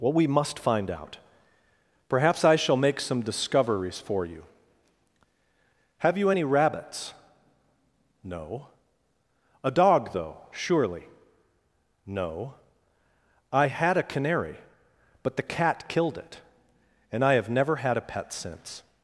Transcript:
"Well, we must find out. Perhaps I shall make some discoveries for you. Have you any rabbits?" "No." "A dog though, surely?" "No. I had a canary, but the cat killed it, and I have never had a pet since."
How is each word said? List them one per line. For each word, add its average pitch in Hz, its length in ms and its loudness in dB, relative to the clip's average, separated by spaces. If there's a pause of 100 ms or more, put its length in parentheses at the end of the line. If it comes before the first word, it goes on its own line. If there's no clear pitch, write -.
"Well, 120 100 2
we 165 140 4
must 143 320 0
find 107 320 0
out. 78 300 -12 (880)
Perhaps 147 340 2
I 160 140 8
shall 151 180 2
make 139 240 2
some 127 220 -2
discoveries 107 800 0
for 95 260 -4
you. 82 200 -14 (1500)
Have 180 180 2
you 202 140 2
any 185 140 2
rabbits?" - 720 0 (1080)
"No." 92 440 -12 (920)
"A 131 80 -2
dog 151 440 4
though, 80 240 -6 (140)
surely?" 101 560 -2 (1000)
"No. 98 480 -6 (1000)
I 139 160 4
had 165 300 0
a 156 40 2
canary, 139 540 -4 (640)
but - 140 -6
the - 60 -2
cat - 480 -2
killed 165 280 0
it, - 220 -16 (720)
and 117 100 -2
I 135 120 4
have 110 160 2
never 135 260 2
had 120 220 -2
a 113 40 -2
pet - 300 -10
since." - 500 -14 (220)